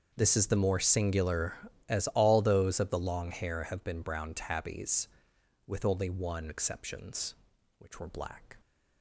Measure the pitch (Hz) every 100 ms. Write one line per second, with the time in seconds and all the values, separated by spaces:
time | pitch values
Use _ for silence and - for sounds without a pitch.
0 | _ - 110 110 98 101 98 92 - 120
1 | 101 95 90 85 85 - - - - 107
2 | - 117 107 110 104 98 95 - 98 87
3 | 90 87 87 - 87 82 82 92 - 82
4 | 82 78 80 80 - 82 85 - - -
5 | - _ _ _ _ _ - 98 104 95
6 | 95 92 87 85 78 - - - - -
7 | 95 - - - _ _ _ _ - -
8 | 87 76 71 - - - _ _ _ _